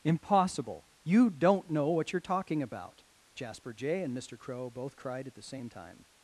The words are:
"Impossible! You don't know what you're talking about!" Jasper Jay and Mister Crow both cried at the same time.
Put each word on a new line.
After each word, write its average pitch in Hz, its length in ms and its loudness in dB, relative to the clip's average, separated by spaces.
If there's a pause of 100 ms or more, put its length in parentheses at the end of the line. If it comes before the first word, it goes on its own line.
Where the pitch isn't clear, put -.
"Impossible! 156 800 2 (180)
You 220 260 6
don't 175 400 4
know 151 200 2
what 160 220 0
you're 185 80 -2
talking 180 440 -2
about!" 104 400 -10 (320)
Jasper 120 360 -12
Jay 139 300 -4
and 135 140 -4
Mister 127 200 -12
Crow 127 360 -10
both 127 240 -10
cried 131 320 -10
at 127 80 -16
the 104 80 -18
same 127 260 -12
time. 87 380 -16 (180)